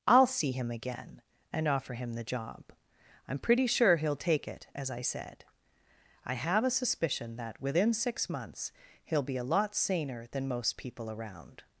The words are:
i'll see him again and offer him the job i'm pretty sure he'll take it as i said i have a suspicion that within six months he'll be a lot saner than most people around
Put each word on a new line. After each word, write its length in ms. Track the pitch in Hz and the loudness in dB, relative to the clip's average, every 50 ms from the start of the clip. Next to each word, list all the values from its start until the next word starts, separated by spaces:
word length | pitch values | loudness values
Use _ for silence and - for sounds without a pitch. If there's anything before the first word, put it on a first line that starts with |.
| _ | _
i'll 200 | - 226 262 269 | 8 8 8 8
see 240 | 247 - - - 135 | 6 4 -2 -2 -2
him 200 | 120 131 123 117 | 0 -2 -2 -4
again 500 | 120 113 - 127 123 - - - 123 120 _ _ _ _ _ _ - | -4 -4 -4 -6 -6 -6 -10 -14 -16 -20 _ _ _ _ _ _ -4
and 140 | 165 156 | 0 2
offer 260 | 156 139 135 - - 123 | 2 0 0 -2 -4 -6
him 200 | 117 127 120 113 | -6 -4 -4 -4
the 100 | 117 113 | -6 -4
job 480 | - 127 120 113 110 - - - - - _ _ _ _ _ _ - - - _ | -4 -4 -4 -4 -6 -10 -14 -18 -20 -20 _ _ _ _ _ _ -20 -20 -20 _
i'm 120 | - 127 139 | -6 -6 -2
pretty 280 | - - 240 233 262 | 4 4 4 4 4
sure 300 | 233 - - 240 202 175 | 0 2 6 6 6 6
he'll 180 | 151 156 151 147 | 6 4 0 0
take 320 | - - 175 160 143 - | 0 2 2 2 2 2
it 200 | - 104 - - _ _ | -6 -10 -10 -14 _ _
as 160 | 143 139 131 | -6 -4 -4
i 100 | 127 123 | -4 -2
said 440 | 123 - - 143 - - - _ - _ _ _ _ _ _ _ _ _ _ _ _ _ _ _ _ | -4 -4 -4 -6 -8 -10 -14 _ -20 _ _ _ _ _ _ _ _ _ _ _ _ _ _ _ _
i 80 | - 127 | -6 -4
have 300 | 117 123 165 180 214 240 | -2 0 2 2 2 2
a 60 | 262 | 2
suspicion 640 | 247 - - - - _ 165 147 - - 123 117 117 | 0 0 -2 -2 0 _ -2 -2 -2 -6 -6 -8 -6
that 240 | 117 117 117 - - | -6 -6 -6 -6 -4
within 320 | - 135 139 165 208 233 226 | -4 2 4 4 4 4 2
six 360 | - - 247 233 - - - | 2 0 -2 -2 -2 -4 -4
months 420 | 160 131 117 87 - - - - _ - - - - _ _ | -4 -6 -6 -10 -10 -10 -10 -10 _ -14 -20 -20 -20 _ _
he'll 180 | - 156 151 131 | 0 0 0 2
be 140 | 143 131 | 0 -2
a 60 | 127 123 | -2 0
lot 320 | 127 156 190 214 202 - | 2 2 2 2 0 -2
saner 520 | - - - 190 170 151 139 123 117 117 - | -2 0 0 0 0 0 -2 -4 -8 -10 -6
than 160 | - 139 135 | -4 -4 -2
most 300 | 135 127 120 120 - - | 0 -2 0 -2 -2 -4
people 320 | - - 127 - - 113 110 | -4 -8 -8 -6 -6 -6 -6
around 540 | 110 107 113 107 92 85 69 62 - - - _ _ _ | -6 -6 -8 -8 -10 -12 -14 -14 -18 -20 -20 _ _ _